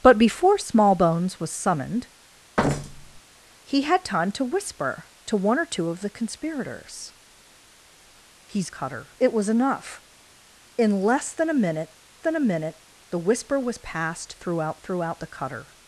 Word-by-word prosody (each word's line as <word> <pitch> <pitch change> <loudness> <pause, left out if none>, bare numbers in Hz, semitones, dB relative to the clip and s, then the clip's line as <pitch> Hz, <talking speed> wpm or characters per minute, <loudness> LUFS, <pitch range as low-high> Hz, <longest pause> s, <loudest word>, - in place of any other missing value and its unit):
But 255 -3 +11
before 360 - +6
Smallbones 190 - +4
was 160 -2 -5
summoned, 185 - -1 1.6
he 275 0 +2
had 365 +6 +3
time 170 +5 0
to 270 - -2
whisper 390 +10 -3 0.2
to 220 - 0
one 215 - +3
or 335 - +1
two 170 - -2
of 170 +3 -6
the 205 - -4
conspirators 245 +5 -7 1.3
"He's 195 -7 -4
cutter." 130 - -8
It 255 0 +5
was 215 -2 +1
enough; 245 +5 +1 0.7
in 210 -4 +4
less 250 +9 +2
than 325 -1 0
a 280 -9 +3
minute 160 -2 -3 0.2
than 325 -1 -1
a 275 -9 +2
minute 160 -1 -4 0.3
the 175 - -1
whisper 235 +8 +1
was 245 -3 -3
passed 165 +1 -5
throughout 160 -3 -3
throughout 170 -3 -4
the 160 - -9
cutter. - - -9
215 Hz, 145 wpm, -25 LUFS, 170-265 Hz, 1.6 s, But